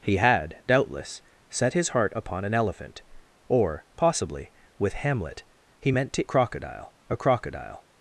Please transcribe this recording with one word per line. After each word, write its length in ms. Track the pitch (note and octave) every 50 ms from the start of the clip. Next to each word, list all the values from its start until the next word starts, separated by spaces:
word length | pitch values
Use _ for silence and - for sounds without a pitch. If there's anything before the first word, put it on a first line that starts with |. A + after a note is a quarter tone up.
He 160 | - - G2
had, 460 | F#2 A2+ B2 B2 F2 D2+ D#2+ - - _
doubtless, 560 | - B2 C#3 B2+ - C#2 C#2 - - - - _ _ _ _ _ _
set 240 | - - A#2+ B2+ -
his 160 | F3 E3+ -
heart 220 | - B2+ G#2+ F#2+ -
upon 280 | A2+ - - F2+ F#2 G2
an 120 | G2+ A2
elephant; 480 | A#2 A2+ G2 E2 - - - - - - - - - - _ _ _ _
or, 380 | - - B2+ G#2 E2 D2+ D2 - _ _
possibly, 560 | - E3 E3+ D#3+ - G2+ E2 D2 C#2 - - _ _ - _ _ _
with 140 | G2 G2 -
Hamlet, 500 | - - C#3+ C#3 A#2 E2+ D2 - - - _ _ _ _ _ _ _
he 120 | - C#3+
meant 240 | B2+ B2+ C#3 - -
to 180 | - -
crocodile 720 | - - C3+ B2 - - C#2 - C#2 - - - - _ _ _ _
a 80 | -
crocodile. 720 | - - C#3 B2+ - - C#2 - C#2+ A#1+ G1+ - - _ _ _ _